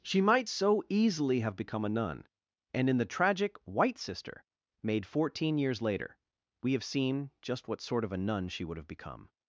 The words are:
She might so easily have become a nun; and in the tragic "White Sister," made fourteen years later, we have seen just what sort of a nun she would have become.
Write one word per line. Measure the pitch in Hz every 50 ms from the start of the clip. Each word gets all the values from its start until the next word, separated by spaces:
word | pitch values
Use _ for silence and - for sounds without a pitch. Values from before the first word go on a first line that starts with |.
She | _ - - 190
might | 190 208 226 262 233
so | - - - 190 202 208 208 -
easily | _ 190 208 220 226 175 156 147 135 127 123
have | 110 110 98
become | 95 107 - - 107 107
a | 104
nun; | 107 113 113 87 73 57 - _ _ _ _ _ _ _ _ _ -
and | 131 127
in | 131 131
the | 123 117 -
tragic | - - 175 196 202 175 202 202 _ - _
"White | - 95 113 190 262 -
Sister," | - - - 90 - - - - - _ _ _ _ _ _ _ _
made | - 110 107 110 98
fourteen | - - 147 160 143 _ - 165 156 156
years | 147 139 131 123 104
later, | 113 110 101 90 - - - _ _ _ _ _ _ _ _ _ -
we | 127
have | 135 120 -
seen | - - 143 131 131 131 139 143 135 _ _
just | - - 123 127 -
what | - 110 -
sort | - - 131 120 110
of | 95 95
a |
nun | 92 95 104 110 98 92
she | 90 - - 90
would | 82 82
have | 80 76
become. | 78 78 - - 78 62 53 50 _ _ _ _